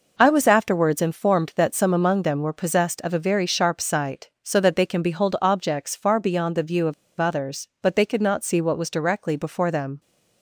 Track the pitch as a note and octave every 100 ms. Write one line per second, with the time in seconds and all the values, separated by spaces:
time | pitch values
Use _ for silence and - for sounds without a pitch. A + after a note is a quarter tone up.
0 | _ - B3+ G#3 B3 G#3+ - F3+ E3 D#3
1 | E3 - G3+ F#3 D#3+ - E3 - F#3+ F3
2 | F3 G3 E3+ C#3+ D3+ D3+ E3+ F3+ E3+ -
3 | E3+ E3+ F3 G3+ F3 - F3+ F#3 - D#3
4 | C#3+ C3+ - _ - G#3 F#3+ E3+ F#3 F3+
5 | E3+ E3 G3 F#3 F#3 G3 - D3 - -
6 | G3+ A3 F#3+ F3 E3+ E3 D#3+ F3 D#3+ D3
7 | _ - E3+ D#3 C3+ C#3+ - _ F#3+ G3
8 | G#3 A3+ G#3 G3+ - F3 E3 D#3 E3 E3
9 | D#3+ G3 - D3 D#3+ - F3 D#3 C3+ C#3+
10 | _ _ _ _